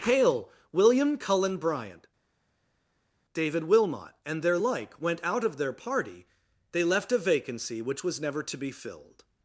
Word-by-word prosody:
Hale, 450 Hz, -, +4 dB, 0.2 s
William 255 Hz, +8 st, +5 dB
Cullen 195 Hz, -5 st, +1 dB
Bryant, 135 Hz, -, -4 dB, 1.3 s
David 160 Hz, 0 st, -1 dB
Wilmot, 210 Hz, -3 st, +3 dB
and 155 Hz, +1 st, -4 dB
their 175 Hz, +1 st, +3 dB
like 245 Hz, +8 st, -1 dB
went 170 Hz, 0 st, -1 dB
out 245 Hz, -, 0 dB
of 220 Hz, -11 st, -1 dB
their 140 Hz, -3 st, -2 dB
party, 90 Hz, -5 st, -5 dB, 0.5 s
they 175 Hz, 0 st, +1 dB
left 195 Hz, +5 st, +1 dB
a 245 Hz, -, +5 dB
vacancy 120 Hz, -, -1 dB
which 135 Hz, +3 st, -4 dB
was 175 Hz, -5 st, -3 dB
never 150 Hz, 0 st, -3 dB
to -, -, -5 dB
be 135 Hz, 0 st, -6 dB
filled. -, -, -14 dB
170 Hz, 150 wpm, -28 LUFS, 145-215 Hz, 1.3 s, William